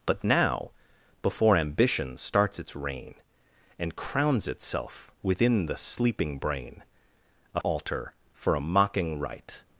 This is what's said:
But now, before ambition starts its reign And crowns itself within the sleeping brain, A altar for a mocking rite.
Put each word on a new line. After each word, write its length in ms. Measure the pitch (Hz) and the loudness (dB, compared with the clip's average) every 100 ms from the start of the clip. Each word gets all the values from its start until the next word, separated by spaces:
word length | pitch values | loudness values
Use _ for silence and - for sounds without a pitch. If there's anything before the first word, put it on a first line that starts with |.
But 180 | - 85 | 0 0
now, 480 | 104 147 120 55 - _ _ _ _ _ | 2 2 2 0 -6 _ _ _ _ _
before 340 | 98 - 110 92 | -4 4 6 6
ambition 600 | 76 73 - - 67 65 | 4 2 2 2 -4 -6
starts 420 | - 101 104 - | 0 2 2 -2
its 160 | 78 | -8
reign 400 | 73 71 65 52 - _ _ _ _ _ - | -6 -6 -6 -12 -18 _ _ _ _ _ -6
And 180 | 85 - | -4 -4
crowns 520 | - 135 151 123 73 | -4 0 2 2 0
itself 640 | 64 - 73 58 - - _ | -4 -4 -4 -6 -14 -20 _
within 440 | 95 92 120 113 78 | -2 4 4 4 2
the 100 | 69 | -2
sleeping 640 | - - 120 - 78 69 | -2 2 0 2 -4 -2
brain, 440 | 78 69 60 - - _ _ _ _ _ _ | -4 -4 -8 -14 -20 _ _ _ _ _ _
A 60 | 87 | -2
altar 540 | 98 80 - 69 60 _ _ | 0 -2 -2 -6 -6 _ _
for 220 | - - | -4 0
a 60 | 76 | 0
mocking 580 | 76 95 101 101 82 76 | 2 2 2 0 -2 -4
rite. 460 | 69 57 - - _ | -6 -8 -12 -14 _